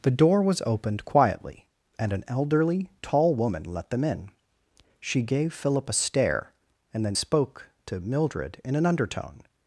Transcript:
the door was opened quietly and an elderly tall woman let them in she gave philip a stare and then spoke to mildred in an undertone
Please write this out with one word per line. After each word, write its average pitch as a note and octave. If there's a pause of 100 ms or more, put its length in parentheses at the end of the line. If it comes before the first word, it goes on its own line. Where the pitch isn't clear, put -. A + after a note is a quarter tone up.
the C#3
door D#3+
was F#3+
opened G#2+
quietly G#2 (320)
and G#2+
an G2
elderly D#3 (140)
tall D#3
woman A2
let E2+
them B2
in G2+ (720)
she -
gave C#3+
philip C#3
a B2
stare E2 (380)
and A2
then G2+
spoke - (180)
to F#2
mildred A#2+
in C3+
an D#3+
undertone B2+ (240)